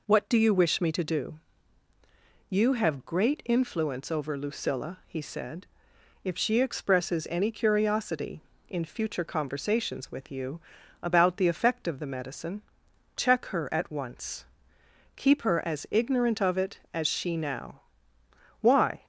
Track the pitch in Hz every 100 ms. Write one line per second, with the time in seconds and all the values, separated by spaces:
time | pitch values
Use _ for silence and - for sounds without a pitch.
0 | - 208 - 226 220 185 170 - 170 160
1 | 156 160 120 156 _ _ _ _ _ _
2 | _ _ _ _ _ 190 240 240 190 139
3 | - 170 220 294 - 240 254 170 156 131
4 | - 156 147 143 143 - - 131 131 185
5 | _ 160 143 143 127 165 - _ _ _
6 | _ _ 185 175 - 226 254 - - 185
7 | - 165 - 175 214 - 220 208 214 214
8 | - 160 - 156 _ _ _ 175 165 -
9 | 220 - 165 160 139 139 - 226 - 131
10 | - 131 - 131 127 160 - - - _
11 | 175 175 180 175 180 165 240 - - 135
12 | 143 131 131 - 165 202 _ _ _ _
13 | _ - 254 254 - 180 147 156 - 147
14 | 123 - - - - _ _ _ _ _
15 | _ - 269 285 220 170 170 151 - 214
16 | 240 254 240 220 190 180 190 - _ 165
17 | 156 - 175 165 151 127 - 139 _ _
18 | _ _ _ _ - _ 220 262 139 -